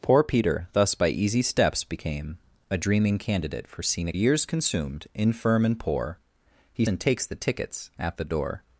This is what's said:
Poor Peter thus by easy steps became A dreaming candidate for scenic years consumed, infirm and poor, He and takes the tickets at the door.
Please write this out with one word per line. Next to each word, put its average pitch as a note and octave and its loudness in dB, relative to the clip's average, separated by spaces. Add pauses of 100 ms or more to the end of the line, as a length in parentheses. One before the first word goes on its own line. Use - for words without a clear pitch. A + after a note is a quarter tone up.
Poor C#3 6
Peter G2+ 0
thus G2+ 4
by F2 2
easy G#2 0
steps - 0
became D#2 -8 (320)
A F#2+ 0
dreaming G2+ 2
candidate E2+ -4
for - -12
scenic E2+ -2
years A#2+ 2
consumed, D2+ -4
infirm A2+ 2
and A2+ 0
poor, D2 -2 (540)
He A#2 0
and F#3+ 0
takes - 0
the - -10
tickets - -6
at E2 -4
the D#2+ -4
door. D2+ -4 (140)